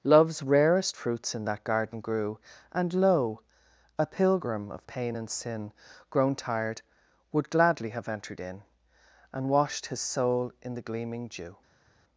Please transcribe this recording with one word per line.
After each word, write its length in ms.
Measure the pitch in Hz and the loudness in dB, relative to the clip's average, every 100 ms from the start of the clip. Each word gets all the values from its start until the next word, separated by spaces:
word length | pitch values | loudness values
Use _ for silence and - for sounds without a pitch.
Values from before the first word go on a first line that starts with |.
Love's 380 | 139 151 160 160 | 8 8 8 0
rarest 560 | 135 143 156 180 185 - | 2 6 6 4 0 -4
fruits 400 | 123 120 - 117 | -4 -4 -4 -4
in 80 | |
that 180 | 107 104 | -4 -4
garden 360 | - 110 110 113 | -2 -2 -2 -8
grew, 400 | 110 110 104 110 - - _ | -4 -2 -2 -6 -16 -20 _
And 220 | 180 180 | -2 0
lo! 480 | 185 190 170 117 110 _ _ _ _ _ - | 2 4 4 0 -4 _ _ _ _ _ -4
a 80 | 151 | -4
Pilgrim 680 | - 185 190 123 110 101 | 2 2 2 -2 -6 -8
of 160 | - - | -12 -10
pain 320 | 131 120 117 | -6 -6 -6
and 140 | 110 | -8
sin 420 | - 120 113 107 _ - - _ | -8 -6 -8 -10 _ -20 -20 _
Grown 260 | 143 135 139 | 2 2 0
tired, 460 | - 113 110 113 _ _ _ _ _ | -4 -2 -2 -6 _ _ _ _ _
would 160 | 151 139 | -2 0
gladly 420 | 160 170 165 113 | 4 4 2 -4
have 160 | 117 107 | -6 -6
entered 340 | 107 - 104 | -8 -8 -10
in, 220 | 90 95 - _ _ _ _ _ _ | -10 -12 -18 _ _ _ _ _ _
And 160 | 135 135 | -6 2
washed 380 | 139 147 - - | 2 2 -4 -8
his 140 | 127 | -8
soul 520 | - - 123 123 123 - | -6 0 2 0 -2 -8
in 120 | 123 | -10
the 80 | 120 | -10
gleaming 460 | 117 113 117 117 117 | -6 -6 -6 -8 -10
dew. 280 | - 85 95 _ _ _ _ _ | -12 -14 -16 _ _ _ _ _